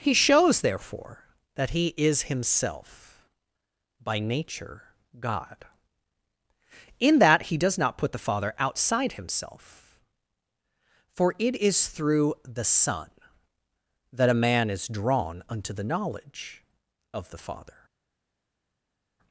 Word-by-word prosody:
He 280 -4 +2
shows 300 +8 +6
therefore - - -6 0.3
that 135 -3 -3
He 170 0 -1
is 150 -2 +2
Himself 125 -7 -3 0.7
by 110 -1 -4
Nature 120 - -7 0.4
God, - - -8 1.4
in 295 +3 +6
that 155 +2 +7
He 160 - -1
does 185 +3 0
not 160 - -1
put 145 -3 -4
the 125 - -10
Father 105 +1 -3
outside 230 - 0
Himself. - - -9 1.1
For 180 0 0
it 240 +3 -1
is 205 -4 +3
through 150 0 0
the 120 -2 -9
Son 100 - +3 1.0
that 125 0 +3
a 120 -1 +2
man 120 -2 +2
is 95 -3 -5
drawn 105 -6 -3
unto 105 -2 -8
the 100 0 -8
knowledge 110 - -8 0.5
of - - -10
the - - -16
Father. - - -15
135 Hz, 115 wpm, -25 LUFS, 115-180 Hz, 1.4 s, that